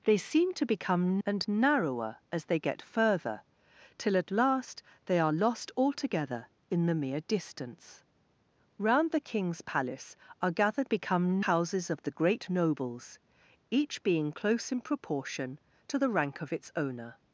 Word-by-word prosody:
They 215 -1 +6
seem 320 - +2
to 295 - 0
become 185 -4 +1
and 205 -2 -1
narrower 205 - +2
as 165 -2 -3
they 170 -2 +1
get - - -3
further, 190 - +1 0.5
till 200 -3 +2
at 180 - -2
last 255 +5 +2 0.2
they 180 -2 +3
are 155 -2 +4
lost 220 +8 0
altogether 175 - -1 0.2
in 170 -2 +2
the 170 0 +3
mere 145 -1 -2
distance. 155 - -6 0.7
Round 250 +10 +3
the 310 -2 +1
King's 180 -7 -3
palace 130 -1 -4 0.3
are 180 - +3
gathered 210 - +2
become 185 -4 +1
houses 170 0 +1
of 160 - -3
the 145 - -6
great 185 +6 +2
nobles, 150 -9 -1 0.5
each 285 +6 0
being 155 -7 +2
close 220 - 0
in 255 - 0
proportion 140 - -5 0.3
to 280 - 0
the 270 -1 +3
rank 150 - 0
of 155 0 -6
its 165 - -7
owner. 120 -6 -5
180 Hz, 150 wpm, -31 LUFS, 150-225 Hz, 0.7 s, They